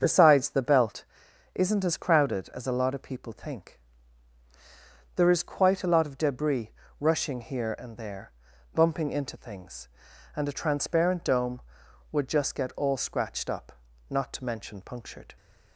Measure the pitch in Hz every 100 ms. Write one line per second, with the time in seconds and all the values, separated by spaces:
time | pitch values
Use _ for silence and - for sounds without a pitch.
0 | - - 160 143 - 139 123 139 117 -
1 | - _ - _ _ - 180 208 180 -
2 | - 160 139 101 - 131 127 127 127 131
3 | - 127 - - - 120 - _ _ _
4 | _ _ _ _ _ _ - - - -
5 | _ - 175 175 - - 190 190 180 165
6 | 156 135 151 131 151 135 107 - - _
7 | 147 160 - 123 - 131 113 - 120 113
8 | 110 98 110 _ _ - _ - 165 156
9 | 151 135 135 - - 98 87 - - _
10 | - - - - 147 143 160 147 - 165
11 | 175 180 160 127 123 123 - - - -
12 | _ 151 131 151 139 - 127 - 143 135
13 | - 131 110 - - 98 - - _ -
14 | _ 139 127 - 127 113 - 101 - 123
15 | - - - - _ _ _